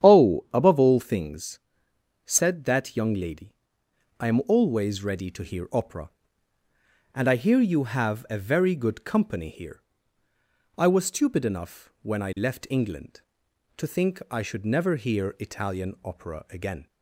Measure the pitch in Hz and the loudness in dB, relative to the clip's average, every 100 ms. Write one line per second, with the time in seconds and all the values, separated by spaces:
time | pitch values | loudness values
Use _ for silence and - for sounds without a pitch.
0 | 196 202 110 76 - 117 175 147 131 127 | 10 10 8 2 -2 4 4 6 6 4
1 | - 104 76 78 - - _ _ _ _ | 0 -6 -6 -12 -14 -16 _ _ _ _
2 | _ _ - - 175 175 123 131 - - | _ _ -4 0 0 -2 -2 -2 -2 -4
3 | 110 101 87 76 98 _ _ _ _ _ | -2 -2 -4 -10 -16 _ _ _ _ _
4 | _ _ 117 117 - 226 208 113 101 98 | _ _ 0 0 2 2 2 0 -2 -4
5 | 101 95 92 - 85 90 - 123 - 87 | -4 -4 -6 -10 -8 -8 -4 -4 -4 -14
6 | 76 _ _ _ _ _ _ _ _ _ | -14 _ _ _ _ _ _ _ _ _
7 | _ 139 131 123 165 254 220 165 123 127 | _ -2 0 2 2 2 2 0 -2 -2
8 | 113 110 - 107 98 156 185 165 113 - | -2 -4 -6 -8 -2 0 2 0 -2 -4
9 | - 220 208 92 80 - 80 - _ _ | -2 0 0 -6 -10 -12 -16 -16 _ _
10 | _ _ _ _ _ _ _ - 175 185 | _ _ _ _ _ _ _ 0 2 2
11 | 180 - 285 156 117 92 87 - - _ | 0 -2 0 0 -2 -4 -10 -16 -20 _
12 | - 104 98 95 120 - - 135 107 76 | -6 -4 -4 -4 -4 -6 -4 -2 -2 -6
13 | - - _ _ _ _ _ - 151 - | -14 -20 _ _ _ _ _ -10 -6 -2
14 | 185 185 - 120 104 107 104 139 185 156 | -2 -4 -8 -8 -6 -6 -2 0 0 -2
15 | 113 107 98 - 104 - 101 95 92 - | -2 -2 -2 -6 -14 -6 -6 -4 -8 -8
16 | 95 - 87 78 - 92 98 82 - _ | -12 -12 -12 -12 -14 -10 -10 -10 -14 _